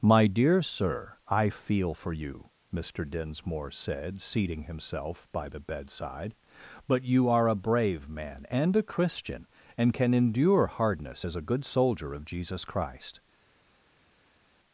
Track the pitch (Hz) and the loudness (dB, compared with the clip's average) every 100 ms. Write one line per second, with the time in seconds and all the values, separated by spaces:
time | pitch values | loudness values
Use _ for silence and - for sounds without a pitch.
0 | 104 110 107 98 139 185 160 - 95 - | 8 8 6 6 4 4 0 -2 -2 -2
1 | 98 - - 101 107 - - 101 90 78 | -8 -18 -2 2 2 -2 -2 0 0 -4
2 | 92 80 73 65 - _ _ 87 - - | -6 -6 -6 -10 -16 _ _ -6 -6 -8
3 | 76 82 80 78 92 78 71 - - 71 | -6 -4 -6 -8 -6 -6 -8 -10 -6 -6
4 | 80 95 - 120 95 80 76 80 - 76 | -6 -10 -4 -2 -2 -4 -8 -10 -8 -6
5 | 73 87 _ - 71 73 71 76 67 - | -6 -10 _ -8 -6 -10 -8 -8 -8 -10
6 | 71 67 98 - _ - - - - 127 | -10 -8 -10 -10 _ -20 -20 -18 -2 -2
7 | 127 127 123 117 117 104 101 120 107 82 | 4 4 4 4 4 2 2 2 2 -2
8 | 71 78 76 - - 127 165 208 214 - | -6 -10 -10 -12 -4 0 2 2 0 -2
9 | 175 - - - - _ - - 120 - | -2 -2 -10 -10 -12 _ -16 2 2 4
10 | 123 123 123 110 165 196 101 - 110 85 | 4 4 4 4 4 4 2 2 0 0
11 | 69 - 90 82 78 127 139 131 127 117 | -6 -6 -6 -6 -2 -2 0 2 2 2
12 | 73 71 76 87 87 90 - 98 78 65 | -4 -8 -6 -6 -6 -6 -4 -4 -4 -8
13 | - - _ _ _ _ _ _ _ _ | -18 -20 _ _ _ _ _ _ _ _
14 | _ _ _ _ _ _ _ | _ _ _ _ _ _ _